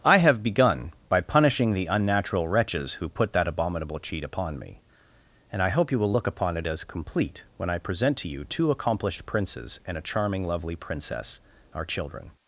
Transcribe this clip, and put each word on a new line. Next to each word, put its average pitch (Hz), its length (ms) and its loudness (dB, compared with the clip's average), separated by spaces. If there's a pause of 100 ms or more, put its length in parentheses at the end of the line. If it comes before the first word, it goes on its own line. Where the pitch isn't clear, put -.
I 208 140 8
have 151 240 6
begun 101 520 2 (160)
by 92 120 4
punishing 131 520 4
the 92 120 0
unnatural 101 640 2
wretches 85 480 0
who 85 120 -6
put - 260 -2
that 87 140 2
abominable 80 520 -4
cheat 80 240 -6
upon 78 340 -6
me; 50 220 -14 (720)
and 98 100 -2
I 92 80 2
hope 156 220 2
you 127 80 2
will 104 120 2
look 113 160 2
upon 90 320 -2
it 80 100 -4
as 80 180 -2
complete - 580 -4 (140)
when 92 120 -4
I 87 100 -2
present 113 400 0
to 87 100 -6
you 71 160 -8
two 156 260 0
accomplished 107 560 -2
princes - 580 -4
and 87 120 -6
a 78 100 -8
charming 98 380 -2
lovely 82 320 -4
princess, - 640 -6 (340)
our 85 100 -6
children. 71 460 -8 (160)